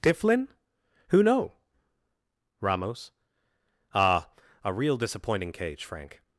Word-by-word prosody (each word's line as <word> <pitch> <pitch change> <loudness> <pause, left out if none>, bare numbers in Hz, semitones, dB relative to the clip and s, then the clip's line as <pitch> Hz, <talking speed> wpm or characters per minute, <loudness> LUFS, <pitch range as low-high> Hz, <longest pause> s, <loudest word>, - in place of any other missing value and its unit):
Tiflin? 225 +10 +3 0.6
Who 190 +2 +7
know?" 245 +2 +3 1.1
"Ramos?" 95 +4 -3 0.8
"Ah 95 -4 +4 0.3
a 95 -2 -2
real 140 +3 0
disappointing 110 -6 -4
cage, 75 - -8
Frank. 70 -1 -14
115 Hz, 95 wpm, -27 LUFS, -, 1.1 s, Who